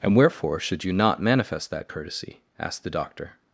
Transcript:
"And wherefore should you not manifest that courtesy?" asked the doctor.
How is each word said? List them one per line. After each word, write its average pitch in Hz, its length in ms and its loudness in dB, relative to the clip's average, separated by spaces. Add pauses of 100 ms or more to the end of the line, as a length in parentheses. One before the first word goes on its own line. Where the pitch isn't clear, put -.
"And 101 140 4
wherefore 107 440 4
should - 240 -4
you 92 100 -2
not 104 280 4
manifest 113 480 0
that - 200 -8
courtesy?" - 520 -12 (180)
asked - 260 -8
the 90 60 -6
doctor. 78 440 -8 (200)